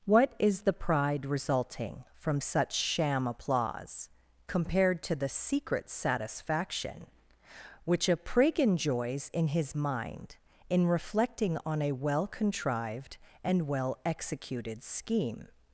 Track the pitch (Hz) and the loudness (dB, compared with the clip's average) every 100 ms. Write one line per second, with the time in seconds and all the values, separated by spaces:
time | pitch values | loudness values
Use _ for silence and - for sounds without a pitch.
0 | - 220 262 - 214 196 - 185 - 156 | 6 6 6 4 2 4 0 0 2 2
1 | 143 147 135 139 - 131 123 - 110 120 | 2 0 -2 -2 2 0 0 -6 -8 -8
2 | - - - 143 - 160 - - - - | -16 -6 -2 -2 0 0 0 0 -2 0
3 | 151 135 127 117 - 127 113 - - - | 0 0 -2 -4 0 0 0 -4 -12 -14
4 | - - _ _ - 180 170 180 185 175 | -16 -20 _ _ -4 -2 2 4 4 2
5 | - 151 139 - - 285 - 127 - - | -4 -4 -2 -6 -4 -4 0 -4 -4 -6
6 | 151 127 110 - - 156 185 - - - | -2 -2 -4 -10 -4 -4 -2 -6 -8 -10
7 | - _ _ _ - - - - - 170 | -18 _ _ _ -20 -20 -20 -10 0 2
8 | - 170 - 240 294 311 254 175 151 123 | 4 2 2 4 4 4 4 4 2 0
9 | 120 139 - - 165 160 139 147 147 123 | -2 -6 -4 -2 0 0 -2 -2 -2 -2
10 | 107 - - - _ _ - 180 175 175 | -6 -10 -14 -18 _ _ 0 2 4 2
11 | - 208 240 - 202 160 - 151 143 131 | 0 0 0 0 -2 -2 -2 -2 0 0
12 | 143 147 196 - 208 - 143 117 113 113 | 0 0 -2 -2 -2 0 -2 -2 -4 -6
13 | 139 - - - - 185 147 139 131 - | -10 -18 -20 -8 0 2 2 0 0 -2
14 | 170 160 - 147 - 123 117 110 - - | -4 -4 -6 -8 -6 -6 -6 -10 -10 -12
15 | - 226 131 - - - _ | -2 0 0 -4 -14 -20 _